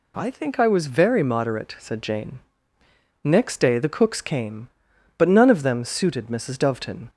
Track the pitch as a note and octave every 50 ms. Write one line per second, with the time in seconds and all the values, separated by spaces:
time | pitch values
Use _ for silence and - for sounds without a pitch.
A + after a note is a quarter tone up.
0 | _ _ _ - D#3+ B3 - _ D#4+ D4 C4+ - A#3 A3+ G#3 F3+ D#3 C#3+ A#2+ D3+
1 | E3+ A3 C4 A3+ D#3 B2+ A#2 A#2 A2+ A#2 A2 A2 A2 - - - - - A2+ A2
2 | - - G#2+ G#2+ - - B2+ B2+ _ _ _ _ _ _ _ _ _ _ _ _
3 | _ _ _ _ _ C#3+ D#3+ G#3 B3+ - - - D#3 C3 A#2+ A#2+ B2 D3+ - -
4 | A3+ A3 - - - - D#3 B2+ A2+ G#2+ G#2+ G#2+ A2+ - _ _ _ _ _ _
5 | _ _ _ - E3+ E3+ F#3+ A3 B3 C4+ A#3+ D#3 C3+ C3+ A#2+ A#2+ A#2 - - -
6 | G3 F3+ - C3 G#2+ A2 A#2 A2+ - - C3 - D3+ C#3 B2+ - - - G2 F#2
7 | G#2+ A#2+ _